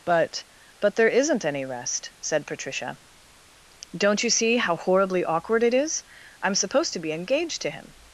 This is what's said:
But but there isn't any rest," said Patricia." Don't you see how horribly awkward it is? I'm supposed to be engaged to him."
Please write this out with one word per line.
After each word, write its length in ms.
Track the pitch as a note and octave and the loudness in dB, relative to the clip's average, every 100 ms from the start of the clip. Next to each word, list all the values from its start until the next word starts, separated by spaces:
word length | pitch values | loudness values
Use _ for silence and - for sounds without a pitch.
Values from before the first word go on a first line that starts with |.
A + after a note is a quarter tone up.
But 400 | - E3+ D#3 - - - - - | 2 2 2 -4 -16 -20 -20 -2
but 160 | G#3 G#3+ | 0 4
there 140 | A3+ | 4
isn't 340 | G3+ D4 C4 | 4 2 0
any 220 | D#3+ C#3+ C3 | 0 -4 -6
rest," 460 | B2 A#2+ - - - | -6 -6 -8 -10 -12
said 260 | - D#3 D3 | -4 -4 -4
Patricia." 500 | C#3+ C#3 - B2+ D3+ - - - - - - - - - E3+ | -10 -8 -8 -8 -12 -20 -20 -20 -20 -20 -20 -20 -20 -14 0
Don't 280 | G3+ G#3 | 2 2
you 60 | A#3+ | 0
see 260 | - A3+ A#3+ | 2 2 2
how 220 | F#3 E3 | 2 0
horribly 480 | - F#3 G3 F#3 E3+ | 2 4 4 0 0
awkward 360 | D#3+ - A3+ | -2 0 2
it 120 | A#3 | 4
is? 300 | B3 D#4 - - - - - | 2 0 -4 -10 -20 -20 -6
I'm 140 | F#3+ G3 | -2 0
supposed 380 | F#3+ C4 E4 | 0 0 0
to 60 | G3 | -4
be 120 | D#3+ | -6
engaged 500 | D#3 F3+ C#4 E4+ - | -6 -2 -2 -2 -6
to 60 | D3+ | -8
him." 240 | C#3+ - - - | -8 -18 -20 -20